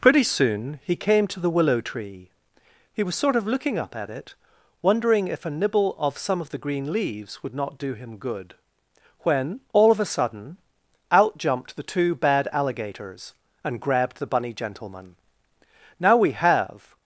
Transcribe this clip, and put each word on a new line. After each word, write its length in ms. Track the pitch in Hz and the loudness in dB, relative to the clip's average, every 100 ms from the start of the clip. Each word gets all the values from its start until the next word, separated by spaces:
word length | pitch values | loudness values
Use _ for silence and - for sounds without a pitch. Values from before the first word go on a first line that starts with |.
Pretty 220 | 247 277 | 8 6
soon 560 | 240 - 127 104 123 147 | 2 2 0 0 -6 -10
he 140 | - | -4
came 320 | 175 196 214 208 | -2 2 2 2
to 120 | - | -2
the 100 | 175 | 0
willow 300 | 170 156 120 | 2 2 2
tree. 520 | - 127 101 95 92 _ _ _ _ _ _ | -2 -8 -10 -12 -20 _ _ _ _ _ _
He 120 | - | -4
was 100 | 185 | -4
sort 220 | - 285 | 0 2
of 100 | 254 | 2
looking 320 | 202 262 294 196 | 0 -2 -2 -4
up 180 | 104 | -4
at 140 | 113 101 | -8 -8
it, 240 | 117 - - _ _ _ _ | -10 -14 -20 _ _ _ _
wondering 460 | 180 226 233 214 185 | 0 2 2 2 0
if 180 | 170 | -4
a 60 | 165 | -6
nibble 440 | 151 208 214 196 - | -4 0 0 0 0
of 180 | 147 - | -4 -2
some 240 | - 185 | -4 -4
of 80 | 151 | -4
the 80 | 139 | -8
green 340 | 143 143 139 | -4 -4 -4
leaves 520 | 202 175 107 104 - | -4 -4 -6 -12 -12
would 100 | 135 | -10
not 240 | 127 139 135 | -6 -6 -6
do 160 | 139 | -8
him 240 | 113 120 107 | -8 -12 -10
good, 380 | 123 104 92 - _ _ _ _ _ _ | -6 -6 -10 -20 _ _ _ _ _ _
when, 400 | 170 139 135 240 _ | 0 0 0 -8 _
all 180 | 208 220 | 6 6
of 80 | 208 | 6
a 60 | |
sudden, 520 | 202 - 123 107 113 180 _ _ _ _ _ | 0 -2 -2 -4 -14 -18 _ _ _ _ _
out 260 | 175 214 147 | 4 4 0
jumped 380 | 156 127 - | -2 -2 -4
the 80 | - | -12
two 320 | - 185 175 | -6 0 0
bad 340 | 151 147 139 139 | 2 2 2 0
alligators 840 | 143 143 117 107 98 101 92 - _ _ _ | -2 -2 -4 -8 -10 -14 -14 -20 _ _ _
and 160 | 147 117 | -8 -6
grabbed 380 | 139 127 127 - | 0 0 0 -4
the 80 | |
bunny 280 | 131 127 120 | -2 -2 -2
gentleman. 640 | 110 113 101 107 95 92 87 _ _ _ _ _ _ - _ | -6 -8 -8 -12 -12 -18 _ _ _ _ _ _ _ -20 _
"Now 180 | 180 233 | 4 6
we 140 | 185 | 4
have 640 | 104 170 139 92 104 _ _ | 4 4 4 0 -8 _ _